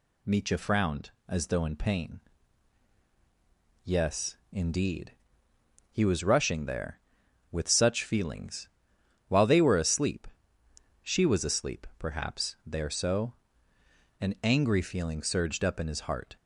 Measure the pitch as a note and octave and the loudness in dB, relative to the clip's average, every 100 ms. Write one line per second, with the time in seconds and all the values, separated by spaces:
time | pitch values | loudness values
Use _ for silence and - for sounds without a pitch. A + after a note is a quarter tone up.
0 | _ _ G2+ G2+ - F2 - G#2 F2 C#2+ | _ _ -2 0 0 -4 0 0 2 -2
1 | - _ - F2+ - F2 D#2+ D2+ - F#2+ | -10 _ -4 -4 0 0 0 -2 -2 -2
2 | D#2+ - _ _ _ _ _ _ _ _ | -4 -14 _ _ _ _ _ _ _ _
3 | _ _ _ _ _ _ _ _ - F2+ | _ _ _ _ _ _ _ _ 0 2
4 | D#2+ - - - _ G2+ E2+ D#2+ F#2+ E2 | 2 -2 -8 -10 _ -4 -2 0 -2 -2
5 | - - _ _ _ _ _ _ _ - | -8 -18 _ _ _ _ _ _ _ 0
6 | G#2+ E2+ E2+ C#3 - E2 C#2+ B1 G1+ - | 2 2 4 2 2 -2 -4 -6 -8 -12
7 | _ _ _ _ _ E2+ - - A#2 - | _ _ _ _ _ -6 0 2 2 2
8 | - A2 E2+ G#1 G1+ - - _ _ _ | -2 -2 -2 -6 -12 -14 -16 _ _ _
9 | _ _ _ F#2+ G#2+ E3 D#3 F2+ D#2+ - | _ _ _ 4 6 6 6 6 4 0
10 | C#3+ - - _ _ _ _ - _ _ | -2 -4 -14 _ _ _ _ -20 _ _
11 | - - F3+ F#2+ D2+ - C#2 - - - | -4 2 4 4 0 -4 -4 -8 -14 -8
12 | E2 C#2+ - - - - - D#2 D2+ - | -6 -4 -6 -6 -8 -8 -8 -4 -4 -2
13 | F2+ G2 A#2+ - _ _ _ _ _ _ | 0 0 -2 -8 _ _ _ _ _ _
14 | _ _ F#2+ G#2 A2 C3+ C#3 G2 F2 F#2 | _ _ -4 -2 2 2 4 2 0 -4
15 | E2 D#2+ - F#2+ E2+ - F#2 - D#2+ D2+ | -4 -4 -2 0 0 0 -2 -2 -6 -6
16 | - C2 - - | -6 -8 -8 -20